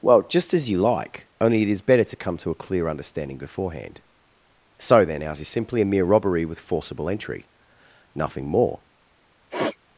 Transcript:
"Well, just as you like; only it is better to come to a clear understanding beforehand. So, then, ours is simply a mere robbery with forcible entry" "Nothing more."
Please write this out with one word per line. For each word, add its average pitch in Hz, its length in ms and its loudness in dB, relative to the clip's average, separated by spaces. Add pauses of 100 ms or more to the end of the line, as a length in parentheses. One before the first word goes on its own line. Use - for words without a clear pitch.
"Well, 120 220 6
just - 300 0
as 151 160 0
you 92 100 0
like; 104 480 -2 (120)
only 113 220 4
it 104 80 0
is 101 120 -2
better 123 220 4
to - 120 -4
come 87 220 -6
to 87 120 -6
a 80 60 -4
clear 87 340 -4
understanding 71 480 -8
beforehand. 71 640 -10 (800)
So, 113 260 6
then, 78 160 -6
ours 76 180 -8
is 76 80 -4
simply 113 360 -2
a 98 40 4
mere 98 200 2
robbery 92 400 2
with 80 120 -10
forcible 76 520 -6
entry" - 380 -8 (680)
"Nothing 71 320 -6
more." 92 320 0 (1160)